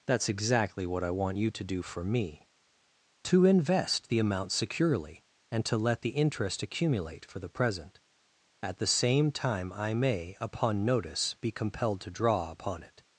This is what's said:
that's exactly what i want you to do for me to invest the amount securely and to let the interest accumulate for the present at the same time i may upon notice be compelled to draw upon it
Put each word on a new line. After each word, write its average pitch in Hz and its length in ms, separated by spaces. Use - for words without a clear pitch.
that's 123 240
exactly 107 560
what 90 180
i 87 80
want 95 260
you 107 160
to - 120
do 92 180
for - 220
me 98 440
to 180 200
invest 185 640
the 117 120
amount 95 320
securely 107 720
and 113 140
to 117 120
let 117 240
the 117 80
interest 139 520
accumulate 101 640
for - 140
the 90 100
present 95 500
at 95 160
the 104 100
same 143 440
time 92 400
i 107 220
may 104 460
upon 107 460
notice 98 560
be 117 100
compelled 107 500
to - 80
draw 95 420
upon 82 320
it - 200